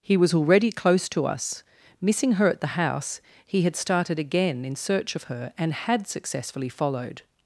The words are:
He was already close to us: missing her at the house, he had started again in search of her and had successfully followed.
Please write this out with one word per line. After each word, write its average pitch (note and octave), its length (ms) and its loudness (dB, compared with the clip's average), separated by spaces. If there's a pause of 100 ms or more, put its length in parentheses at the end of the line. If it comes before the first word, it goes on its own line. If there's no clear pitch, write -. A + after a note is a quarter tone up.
He G3 160 2
was F3 160 6
already F#3 380 4
close F3+ 380 2
to C#3+ 160 -2
us: - 380 -6 (380)
missing A3 320 2
her G3+ 140 4
at - 140 0
the D3+ 60 -4
house, C#3+ 540 -4 (240)
he G3 160 0
had E3+ 140 2
started F3 420 0
again D3+ 480 -2
in C3 100 -6
search - 400 -2
of D#3+ 80 -6
her B2 340 -10
and D#3+ 160 0
had A3+ 340 -2
successfully - 640 -8
followed. B2+ 520 -4 (240)